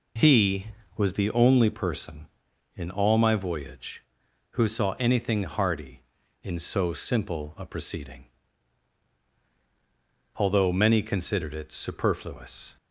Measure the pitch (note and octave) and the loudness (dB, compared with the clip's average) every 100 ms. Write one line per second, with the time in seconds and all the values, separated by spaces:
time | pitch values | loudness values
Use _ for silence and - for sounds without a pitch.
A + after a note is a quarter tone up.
0 | _ A2+ D#3 B2+ G2+ G2 F#2+ - - - | _ 2 6 6 4 0 -6 -14 -14 -2
1 | G2 F#2 G2+ A#2+ A#2+ C3 A2 - F#2 D2+ | 0 2 0 4 6 6 4 2 -4 -4
2 | - D2 D2+ _ _ _ _ - E2+ F#2 | -8 -12 -18 _ _ _ _ -8 -6 0
3 | G#2 A2 A2+ G#2+ F#2 E2 C#2 C2+ - - | 4 4 4 2 -2 -4 -6 -12 -16 -16
4 | _ _ _ _ _ - A2 - G2+ - | _ _ _ _ _ 0 0 2 -2 0
5 | B2 B2 - G#2+ E2+ - F#2+ E2 C2+ C2+ | 2 2 0 -2 -2 0 0 -2 -8 -18
6 | _ _ _ _ G2 E2+ - G#2 F2 D#2+ | _ _ _ _ -6 -6 -2 -2 -2 -4
7 | - A#2+ F#2 D#2+ D2+ D#2 F#2+ E2 - E2 | -2 -2 -2 -6 -6 -10 -8 -6 -6 -6
8 | D#2+ D2+ - _ _ _ _ _ _ _ | -10 -16 -20 _ _ _ _ _ _ _
9 | _ _ _ _ _ _ _ _ _ _ | _ _ _ _ _ _ _ _ _ _
10 | _ _ _ - G2+ G2 F#2+ F#2 G#2+ A2+ | _ _ _ -2 2 2 2 4 4 2
11 | - G2 - G2 D#2+ D#2 D2+ - - - | 0 -4 -2 -4 -4 -8 -10 -8 -8 -2
12 | A2 F2 E2+ C#2+ - - - - _ | -2 -2 -6 -12 -10 -10 -10 -16 _